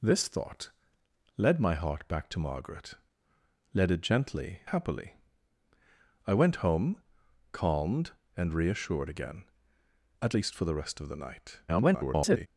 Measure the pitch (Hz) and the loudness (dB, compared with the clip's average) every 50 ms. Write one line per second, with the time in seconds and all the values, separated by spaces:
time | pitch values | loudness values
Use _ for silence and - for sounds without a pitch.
0 | - 110 - 226 - - - - - - - _ - - _ _ _ _ _ _ | 6 4 4 4 2 -4 -4 -6 -6 -6 -10 _ -16 -16 _ _ _ _ _ _
1 | _ _ _ _ _ _ _ - 104 135 175 160 117 87 82 71 82 78 73 - | _ _ _ _ _ _ _ 2 2 4 4 4 4 2 2 2 0 -2 -2 -4
2 | - _ 82 78 - _ - 90 78 69 67 65 - - - - - - - - | -4 _ -4 -4 -4 _ -4 -4 -2 -2 -4 -6 -8 -12 -14 -14 -14 -18 -20 -20
3 | _ _ _ _ _ _ _ _ _ _ _ _ _ _ - 98 95 90 90 82 | _ _ _ _ _ _ _ _ _ _ _ _ _ _ 2 2 4 4 4 2
4 | - - 110 127 139 - - - - - 92 - - - - 175 - - - - | 2 2 2 2 2 0 -4 -6 -6 -6 -10 -12 -6 -2 -2 -2 -2 -2 -6 -6
5 | - - - _ _ _ _ _ _ _ _ _ _ _ _ _ _ _ _ _ | -8 -14 -18 _ _ _ _ _ _ _ _ _ _ _ _ _ _ _ _ _
6 | _ _ _ _ _ - 98 110 160 180 - - - 90 82 82 104 165 214 - | _ _ _ _ _ 0 4 4 4 4 4 2 2 2 2 4 2 0 -2 -4
7 | _ _ _ _ _ _ _ _ _ _ - - - 85 78 76 76 85 117 156 | _ _ _ _ _ _ _ _ _ _ -6 0 2 2 2 2 0 0 0 -2
8 | 165 - - _ _ _ _ - 87 85 80 82 82 87 104 - - - 87 71 | -2 -6 -8 _ _ _ _ -4 -2 0 0 2 2 2 0 -2 -4 -4 -2 -4
9 | 71 - 76 - - - - 92 - _ _ _ _ _ _ _ _ _ _ _ | -2 -6 -6 -8 -8 -10 -10 -14 -18 _ _ _ _ _ _ _ _ _ _ _
10 | _ _ _ _ - 113 - 107 95 - - - 90 82 78 76 76 - - - | _ _ _ _ -2 0 0 0 0 -2 -4 -2 -2 0 0 -2 -4 -6 -10 -10
11 | 76 71 73 71 69 64 - - _ - - - _ - 82 92 120 175 190 - | -10 -10 -10 -10 -10 -12 -14 -16 _ -20 -20 -20 _ -2 0 2 4 4 2 2
12 | - 65 - - 143 - 196 143 - - _ | 0 0 2 2 4 4 2 2 0 -10 _